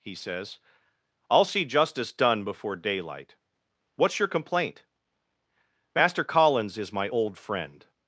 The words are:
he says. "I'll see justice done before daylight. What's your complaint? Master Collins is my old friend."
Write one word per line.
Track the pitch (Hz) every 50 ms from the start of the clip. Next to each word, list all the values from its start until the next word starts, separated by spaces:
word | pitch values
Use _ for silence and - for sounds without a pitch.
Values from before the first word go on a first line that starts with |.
he | _ 104 95
says. | - - 101 90 90 101 - - _ _ _ _ _ _ _ _ _ _ _ _ _ _ _
"I'll | 120 156 196
see | - - 202 175
justice | 131 120 147 156 160 - 131 117 -
done | - - 135 120 117 107 98
before | 104 98 - - 107 98
daylight. | 87 - 104 101 92 85 78 71 69 71 _ _ _ _ _ _ _ _ _ _ _ _ _ _
What's | - 160 190 - -
your | 208
complaint? | 185 - 165 - - 180 180 165 110 - - _ _ _ _ _ _ _ _ _ _ _ _ _ _ _ _ _ _ _ _ _ _ _
Master | 135 156 175 170 170 156
Collins | - - 165 160 156 139 120 107 101 -
is | 110 104 -
my | 107 98 98
old | 104 123 117 110 107 92
friend." | - - - 104 92 80 73 71 71 - _ _ _ _